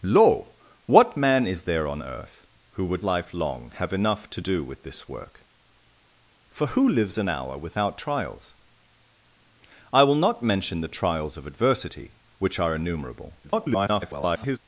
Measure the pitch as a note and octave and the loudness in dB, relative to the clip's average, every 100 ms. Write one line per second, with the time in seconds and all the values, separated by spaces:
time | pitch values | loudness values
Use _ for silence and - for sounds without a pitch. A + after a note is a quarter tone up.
0 | F#2 D3 A3 - - - - - - D#3+ | 4 6 6 4 -4 -20 -20 -18 6 6
1 | A#3+ D3 C#3 C3 A2 F2+ - D#2+ D2+ D2 | 6 2 2 2 2 -2 0 0 0 -4
2 | C2+ B1 - - - _ _ - F#2 F2+ | -8 -10 -12 -20 -20 _ _ -4 -2 0
3 | G2 F2+ E2+ F2 D#2+ B1+ A#1+ - F2+ F#2+ | 0 -2 -2 -4 -4 -4 -12 -6 -4 0
4 | G#2+ G2+ - - F2+ F2+ C2+ C#2 - - | 0 -2 -6 -8 -2 -2 -2 -10 -10 -10
5 | - B1 - - _ _ _ _ _ _ | -10 -12 -12 -20 _ _ _ _ _ _
6 | _ _ _ _ _ - C#3+ B3 C4+ C3+ | _ _ _ _ _ -4 0 2 4 2
7 | G2+ G#2 G2 D2 C2 C#2 E2 G#2 G#2 - | 0 0 -2 -2 -6 -8 -6 -2 -2 -4
8 | - C#3+ D2+ G1+ - - _ _ _ _ | -4 -4 -4 -10 -18 -20 _ _ _ _
9 | _ _ _ _ _ _ - - - C3 | _ _ _ _ _ _ -20 -20 0 4
10 | C#3 D3 F#3 A#3 A#2 G2 - E2+ D#2+ - | 6 6 2 2 0 0 0 -4 -6 -2
11 | F#2 D#2+ D#2 D2+ C#2+ C#2+ B2 C3+ - - | -2 0 -4 -8 -12 0 2 2 -2 -10
12 | - - _ _ F#2+ - E2+ D#2+ E2+ E2 | -16 -20 _ _ -2 0 0 0 -2 -4
13 | C2 A#1 - - - A3 F#3+ G2+ G2+ G#2 | -6 -12 -16 -18 -4 -4 0 0 2 0
14 | - C#2+ E2+ E2+ C3 B2+ | -2 -4 -2 -2 -4 -6